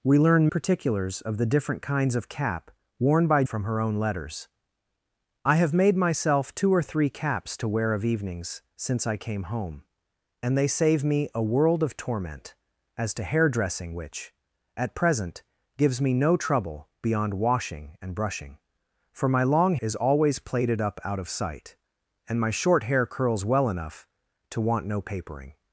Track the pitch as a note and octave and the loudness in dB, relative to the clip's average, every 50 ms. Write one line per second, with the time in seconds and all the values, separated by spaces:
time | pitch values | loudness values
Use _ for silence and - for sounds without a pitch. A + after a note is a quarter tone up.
0 | - C3 C#3 D3 D3+ E3 E3 E3 D#3 D3+ - E3 - - F#3 F3 - C3+ A2 G2 | 4 4 6 6 6 6 6 6 6 4 2 0 0 0 0 0 2 0 0 0
1 | F#2+ F#2+ F#2 - - A2 A2 G#2 A#2 A2+ B2+ D3 - - C#3+ - - - C#3+ C#3 | 0 -2 -4 -6 -6 -6 -2 0 0 2 2 0 0 -2 -6 -6 -4 -4 -2 0
2 | C3+ C3 A#2+ A#2+ - _ - - C#3+ A#2+ F2+ E2 _ - _ _ _ _ _ _ | 0 0 0 -2 -4 _ -8 -4 -4 -4 -4 -6 _ -14 _ _ _ _ _ _
3 | A#2+ C#3 D3+ E3 E3+ D#3 D3+ C#3+ C3+ - - G#2+ G2 A2 A2 A2 A2 A2 G#2+ G#2 | 2 2 4 4 4 4 4 2 2 2 -2 -4 -4 -2 -2 0 0 0 0 0
4 | G#2+ G#2+ G2+ F2+ D2+ D2+ - - - _ _ _ _ _ _ _ _ _ _ _ | 0 0 -2 -4 -6 -8 -12 -14 -16 _ _ _ _ _ _ _ _ _ _ _
5 | _ _ _ _ _ _ _ _ _ C3 D3+ E3 F3 D3+ D3+ F3+ F#3+ G3+ F#3+ F#3 | _ _ _ _ _ _ _ _ _ 2 4 4 4 2 4 4 4 4 4 4
6 | F#3 E3+ D#3 - - D#3+ C#3+ C#3 C#3 - _ - - G3 F#3+ F3+ D3 - - D#3 | 2 0 0 0 0 2 2 2 0 -2 _ 0 2 4 4 2 2 0 0 2
7 | D3+ C#3 - - - D3+ B2+ F#2 _ - - - - A2 G2+ A2+ A2+ A2 A2 G2+ | 2 2 0 -4 -4 -4 -4 -4 _ -10 -8 -4 -4 -2 0 0 2 2 0 0
8 | G#2 A#2 A#2 G#2+ G2+ F#2+ F2 F2 E2+ - - - _ _ _ - - - B2+ A#2 | 0 0 0 0 -2 -6 -6 -8 -10 -10 -12 -14 _ _ _ -10 -4 -4 -2 -2
9 | - A#2+ A2 G2+ - A#2 G#2+ G2+ F2+ E2+ A#2 A#2 G2+ E2+ D2+ C#2+ _ _ _ _ | -2 -4 -4 -4 -4 -6 -6 -6 -4 -4 -6 -6 -6 -6 -10 -12 _ _ _ _
10 | _ _ _ _ _ _ _ _ - B2 C3+ C3+ C#3 C#3 - - E3 D#3 D#3+ D3 | _ _ _ _ _ _ _ _ -2 0 2 2 2 0 0 2 2 2 4 2
11 | C#3 D3 D3 D3 D3 - _ A2+ A2+ G#2+ A#2 C3+ D#3 E3 E3+ E3 D#3 C3 - - | 2 0 0 0 -2 -2 _ -2 0 0 2 2 4 2 2 2 0 -4 -4 -8
12 | - - A#2+ G#2 F2+ D#2+ D2 C2+ _ - _ _ _ _ _ _ _ _ _ - | -6 -4 -4 -4 -4 -6 -8 -12 _ -20 _ _ _ _ _ _ _ _ _ -6
13 | A#2 G#2 - - G2+ D#2+ C#3+ D#3+ E3 D#3 A#2 A#2+ G2+ F2 - - F2+ E2+ E2 E2+ | -4 -4 -4 -6 -6 -2 2 2 2 2 2 0 0 -2 -2 -6 -8 -8 -8 -8
14 | D#2+ C#2+ - - - - _ _ _ _ _ _ _ _ _ - B2 A#2+ _ - | -10 -10 -12 -14 -16 -16 _ _ _ _ _ _ _ _ _ -6 -6 -6 _ 0
15 | F3+ E3+ D#3 A2+ F#2+ E2+ - - _ _ _ _ _ _ _ - C#3+ C#3+ B2+ A#2+ | 0 2 2 0 -2 -6 -8 -14 _ _ _ _ _ _ _ 0 2 2 2 0
16 | C#3 C3+ B2+ B2+ C#3 D#3 F3+ - - - D3 B2+ F#2+ E2+ D2+ D2+ - _ _ _ | 0 0 2 2 4 2 2 2 0 0 0 0 0 -4 -10 -10 -14 _ _ _
17 | - A2+ A2 G#2+ G#2+ G#2 G2 F#2 G#2+ A#2 B2 B2 - - - D2+ D2+ C#2+ D#2+ _ | -2 -2 0 0 0 -2 -2 0 0 0 0 0 -2 -8 -10 -12 -12 -16 -16 _
18 | - F#2 F2 G2 G#2+ G2 - - D2 C#2 C#2+ _ _ _ _ _ _ _ _ _ | -10 -8 -4 -4 -4 -4 -4 -8 -12 -16 -18 _ _ _ _ _ _ _ _ _
19 | _ _ _ - C#3+ C3 C3 B2+ B2+ B2+ D3 D#3+ F3+ F#3+ F3 C3 A2+ A2 A2 - | _ _ _ -2 0 2 2 2 2 2 4 4 4 2 2 0 -2 -4 -4 -2
20 | A2+ C3 C#3+ D3 D#3 D3 C3 - _ - - A#2+ B2 A#2 A#2 G#2 G#2+ G#2 - - | 0 2 2 4 4 2 0 -2 _ -4 -2 0 0 0 0 0 -2 -4 -4 -6
21 | - G2 G2+ F#2+ F2+ - - - G#2+ F2 D2 B1 _ - _ _ _ _ _ _ | -6 -6 -6 -6 -6 -8 -6 -6 -6 -6 -6 -10 _ -20 _ _ _ _ _ _
22 | _ _ _ _ _ - A#2 A#2 A2+ A2 G#2+ - - F3+ F3+ D3 G#2+ A2 C#3 C3 | _ _ _ _ _ -4 -2 0 0 0 -2 0 2 4 2 2 2 0 0 0
23 | A#2+ - - - C3 A#2+ A2+ G#2 G2 G#2 B2+ C#3 C#3 A#2 F#2 F2 D#2+ D2+ - - | 0 0 -2 -2 0 0 0 0 0 2 2 2 2 0 -2 -4 -6 -8 -12 -16
24 | - _ _ _ _ _ _ _ _ _ - A#2 A2 A2+ A#2 A2 - G2 G#2+ G#2 | -20 _ _ _ _ _ _ _ _ _ -6 -2 0 0 0 -2 -2 -4 -6 -6
25 | F#2+ - G#2 F#2 - - D#2 C#2 C2+ C2 C#2+ _ _ _ | -4 -6 -8 -8 -8 -10 -14 -14 -14 -16 -18 _ _ _